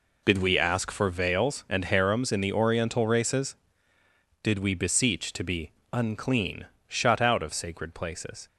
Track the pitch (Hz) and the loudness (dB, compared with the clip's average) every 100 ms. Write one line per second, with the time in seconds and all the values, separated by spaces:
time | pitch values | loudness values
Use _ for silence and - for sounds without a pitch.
0 | _ _ - 95 92 90 85 90 - - | _ _ 2 4 4 4 2 0 -2 -2
1 | 101 87 90 90 127 - - 95 90 98 | -2 0 0 2 0 -4 -4 -4 2 2
2 | 95 110 127 104 98 95 113 117 113 123 | 4 2 0 -2 0 2 2 2 0 0
3 | 110 117 117 135 135 - _ _ _ _ | 0 0 0 -2 -4 -10 _ _ _ _
4 | _ _ _ _ 113 98 98 92 92 - | _ _ _ _ -2 0 0 0 0 2
5 | 127 87 - - 90 87 78 _ _ 120 | 2 0 -6 -8 -4 -4 -6 _ _ -4
6 | 117 107 - 127 90 - - _ _ - | -2 -4 -2 0 -2 -8 -16 _ _ 0
7 | 123 110 120 107 80 - 85 82 80 - | 2 4 4 2 -2 -6 -8 -8 -10 -8
8 | 87 - - - - | -8 -8 -12 -14 -18